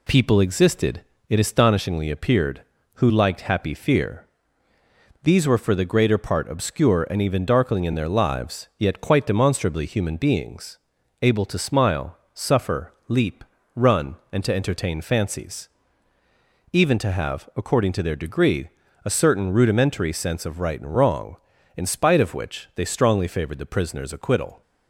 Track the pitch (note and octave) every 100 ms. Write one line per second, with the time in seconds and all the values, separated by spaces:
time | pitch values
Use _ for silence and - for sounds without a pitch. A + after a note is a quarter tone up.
0 | - C#3 A2+ G#2 F#2+ - F3+ - C2+ A#1+
1 | _ _ _ G#2+ G#2+ - A#2 G2+ - E2
2 | D#2 D2 - A#2 C#2+ C2+ _ _ _ -
3 | B2 A2 G2 F2 - F#2 D#2 C#2+ - A2+
4 | G#1+ - _ _ _ _ _ _ _ _
5 | _ _ D3+ F#3 D3+ A#2 - F#2+ F2+ A2
6 | A2 G#2+ - E2+ A1 E2 - - C#3+ F2
7 | - G2+ G2+ F#2+ F#2 B2 B2+ G2+ F2 D#2+
8 | D#2 G#2 F2+ C2 B1 - - _ G2+ -
9 | - D3+ - G#2+ C#3 C3+ F#2 D#2 D2+ A2
10 | E2+ D#2+ C#3+ G2 A#1+ - - - _ _
11 | _ _ B2 G#2+ G2 F2+ - C#3 B2 D2+
12 | C2+ - _ - - C3 - D2 - _
13 | - A#2 G#2 - - _ _ - B2 F#2+
14 | C#2 D#2 _ G2 - G2 F#2 F2+ F#2 D#2
15 | - A#2+ G2+ - F2+ - - _ _ _
16 | _ _ _ _ _ _ _ F3 E3 A2+
17 | G#2 F2+ D2 C#2 - - - C3+ G2 F2+
18 | E2 D2 E2 E3+ E3+ D2+ C2+ _ _ _
19 | - - D#3+ G2+ F#2+ G#2 A#2+ G#2+ C#3 -
20 | E2 D2+ F2+ E2 E2 D#2+ F2 C#2 C2+ F#2+
21 | C3+ C#2+ G#1+ - _ _ _ - F2+ -
22 | D3+ F3 G2 C2+ A1+ - - - F2 -
23 | A#2+ G#2 F2 G2 D2+ C#2+ C#2+ - E2+ D2
24 | C2+ D2 - A#2+ - - _ _